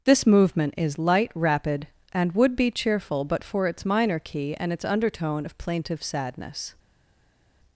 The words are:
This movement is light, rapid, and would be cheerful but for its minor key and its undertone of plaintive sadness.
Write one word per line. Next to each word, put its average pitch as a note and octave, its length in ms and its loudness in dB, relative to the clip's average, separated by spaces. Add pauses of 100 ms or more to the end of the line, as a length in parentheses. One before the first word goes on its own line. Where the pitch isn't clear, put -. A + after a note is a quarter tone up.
This C4+ 180 6
movement F#3 520 6
is D3+ 200 -2
light, F3+ 380 2
rapid, D3+ 500 0 (260)
and F3 200 0
would B3 240 2
be B3 160 0
cheerful F#3+ 520 -2
but D3 200 -4
for F#3+ 240 -2
its - 180 -6
minor G3+ 320 0
key D3 420 -6
and E3+ 140 -4
its E3+ 100 -8
undertone E3+ 640 -2
of - 140 -14
plaintive E3+ 420 -6
sadness. - 720 -10 (1000)